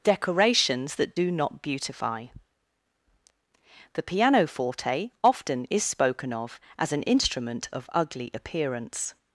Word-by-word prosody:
Decorations 185 - +4
That - - -2
Do 180 0 +1
Not 150 -4 -2
Beautify. 120 -5 -4 1.7
The - - -3
pianoforte 190 - +2
often 145 - +3
is 205 +1 +2
spoken 130 -1 0
of 115 +1 -8 0.2
as 160 -2 -1
an 145 0 -1
instrument 130 - +1
of 125 - -9
ugly 130 -8 -2
appearance. 130 -9 -4
145 Hz, 110 wpm, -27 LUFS, 125-190 Hz, 1.7 s, Decorations